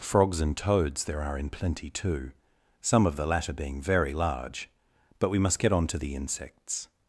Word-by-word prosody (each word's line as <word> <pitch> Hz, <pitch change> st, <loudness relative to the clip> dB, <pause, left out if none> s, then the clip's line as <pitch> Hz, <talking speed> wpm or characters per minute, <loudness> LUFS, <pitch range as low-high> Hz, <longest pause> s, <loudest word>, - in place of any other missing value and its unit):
Frogs 95 Hz, -5 st, +4 dB
and 75 Hz, -1 st, 0 dB
toads 95 Hz, -8 st, +2 dB
there 75 Hz, -, -4 dB
are 70 Hz, -1 st, -4 dB
in 70 Hz, +1 st, -5 dB
plenty, -, -, -4 dB
too, 70 Hz, -8 st, -4 dB, 0.5 s
some -, -, +6 dB
of -, -, +1 dB
the 75 Hz, 0 st, -3 dB
latter 85 Hz, 0 st, 0 dB
being 70 Hz, -3 st, -7 dB
very 85 Hz, -3 st, +2 dB
large; 80 Hz, -6 st, -3 dB, 0.5 s
but -, -, +3 dB
we 100 Hz, -, +2 dB
must 95 Hz, -1 st, +3 dB
get 110 Hz, -4 st, +4 dB
on 85 Hz, -2 st, +3 dB
to -, -, -2 dB
the 70 Hz, -2 st, -6 dB
insects. 70 Hz, -1 st, -5 dB
80 Hz, 195 wpm, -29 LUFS, 70-90 Hz, 0.5 s, some